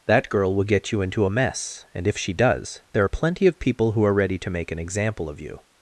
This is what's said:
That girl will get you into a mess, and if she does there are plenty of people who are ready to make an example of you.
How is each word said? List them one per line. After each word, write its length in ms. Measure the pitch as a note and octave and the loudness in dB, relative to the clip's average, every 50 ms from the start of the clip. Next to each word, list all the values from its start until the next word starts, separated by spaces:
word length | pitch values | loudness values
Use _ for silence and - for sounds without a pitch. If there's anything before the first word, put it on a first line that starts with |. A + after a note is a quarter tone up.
| _ | _
That 240 | - G#2+ B2+ - - | 4 2 2 2 2
girl 260 | - G#2 G2 F#2 F#2+ | 0 2 2 2 2
will 80 | G2 F#2+ | 0 2
get 280 | G2+ G#2 G2 - - | 2 2 0 2 0
you 100 | A2+ G#2 | -2 -2
into 240 | F#2+ F#2+ - A2+ G#2 | -2 -2 0 0 0
a 60 | F#2+ | 0
mess, 560 | G2 B2+ C3 G2+ - - - - - - - _ _ | 2 0 -2 -2 -2 -6 -10 -12 -12 -16 -20 _ _
and 140 | - F2 G#2 | -2 -2 -2
if 80 | - | -2
she 160 | - - - | -2 -6 -6
does 480 | F2+ F#2+ A#2 B2+ F2 B1+ - - - - _ _ | 0 2 2 2 2 0 -4 -12 -16 -18 _ _
there 120 | - A2+ | 0 2
are 60 | G2 G2 | 2 2
plenty 380 | - - - E3 F3+ - G3 | 0 0 -2 -2 0 4 2
of 140 | F#3 D#3+ _ | 2 2 _
people 320 | - C3+ A#2+ - A2 A2+ | -2 -2 0 2 0 2
who 120 | G2+ A2+ G#2+ | 2 4 4
are 100 | G2+ G2+ | 4 4
ready 240 | G2+ G2 F#2 F#2 F2+ | 4 2 2 0 -4
to 120 | - G2+ | -4 -4
make 220 | F2+ F2 E2 - | -4 -4 -6 -6
an 60 | - D#2+ | -6 -8
example 500 | E2+ E2 F#2 G#2 G#2 A2 G#2 - F2 D2+ | -6 -6 -2 -2 -2 -2 -2 -4 -8 -8
of 120 | D2 C#2 | -8 -10
you. 200 | D#2 A1+ G1+ - _ _ _ _ | -12 -14 -14 -16 _ _ _ _